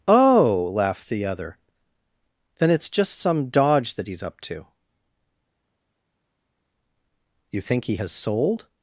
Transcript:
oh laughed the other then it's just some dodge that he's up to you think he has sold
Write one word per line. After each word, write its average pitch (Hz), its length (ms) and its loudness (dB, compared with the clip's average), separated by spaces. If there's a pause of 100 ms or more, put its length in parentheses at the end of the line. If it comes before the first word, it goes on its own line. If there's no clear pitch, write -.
oh 135 640 4
laughed 98 360 -2
the 104 160 -4
other 90 320 -8 (1000)
then 165 140 2
it's 160 180 0
just - 300 -2
some 156 300 -2
dodge 139 460 2
that 107 120 -8
he's 92 160 -10
up 85 180 -12
to 80 260 -12 (2750)
you 98 100 -4
think 123 240 -4
he 107 120 -4
has 92 180 -6
sold 135 540 -2 (160)